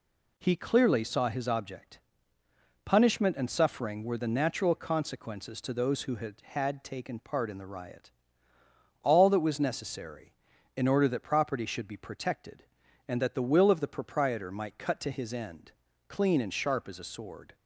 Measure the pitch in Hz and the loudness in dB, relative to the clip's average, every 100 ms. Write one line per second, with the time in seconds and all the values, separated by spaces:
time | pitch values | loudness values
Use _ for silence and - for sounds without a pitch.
0 | _ _ _ _ - 175 - 240 247 127 | _ _ _ _ 0 0 2 4 6 2
1 | 110 139 123 104 120 113 101 92 _ - | 0 -2 -2 -2 -2 -2 -4 -16 _ -20
2 | _ _ _ _ _ _ _ _ - 202 | _ _ _ _ _ _ _ _ 2 6
3 | 233 - 196 139 127 - 160 - 113 104 | 6 4 0 0 -4 2 2 2 -6 -6
4 | 113 117 117 120 160 - 185 160 - 160 | -6 -4 -2 0 0 0 0 0 0 -2
5 | 147 - - 101 - 110 - 120 127 139 | -2 -10 -10 -12 -12 -10 -6 -2 -2 -2
6 | - 113 110 104 - 147 139 143 - 131 | -4 -6 -8 -12 -8 -4 -4 -4 -10 -12
7 | 123 113 - 143 113 98 95 95 90 - | -8 -12 -6 -4 -4 -6 -10 -12 -12 -16
8 | _ _ _ _ _ _ _ _ _ _ | _ _ _ _ _ _ _ _ _ _
9 | 135 165 196 196 156 143 139 - 104 - | 4 8 8 6 2 0 -2 -2 -10 -10
10 | 82 71 65 _ _ _ _ - 127 139 | -12 -14 -20 _ _ _ _ -2 2 4
11 | 139 120 - 151 151 127 110 - 104 104 | 4 2 0 0 0 -4 -4 -6 -8 -12
12 | - 107 180 - - - _ _ _ _ | -12 -4 -4 -4 -10 -18 _ _ _ _
13 | - 123 127 - 123 156 196 165 151 - | -6 -2 -2 -2 2 6 6 4 0 -6
14 | 127 - 135 117 95 101 107 - - - | -6 -2 0 -2 -6 -6 -8 -6 -4 -4
15 | 143 135 113 120 104 80 - _ _ _ | -4 -6 -6 -6 -8 -12 -20 _ _ _
16 | _ - 196 160 107 - 147 127 - 92 | _ 0 4 4 2 -2 -2 -2 -4 -14
17 | 87 - 104 82 82 - | -12 -12 -12 -14 -18 -20